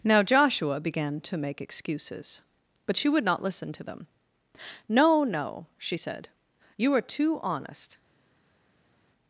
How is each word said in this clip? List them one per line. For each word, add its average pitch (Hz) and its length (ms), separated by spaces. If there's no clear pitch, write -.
Now 214 200
Joshua 196 560
began 151 420
to - 160
make 143 240
excuses, - 800
but 196 100
she - 120
would 294 160
not 180 180
listen 175 320
to - 100
them. - 220
"No, 302 360
no," 165 420
she - 200
said, - 320
"you 277 180
are 240 80
too 311 400
honest. - 540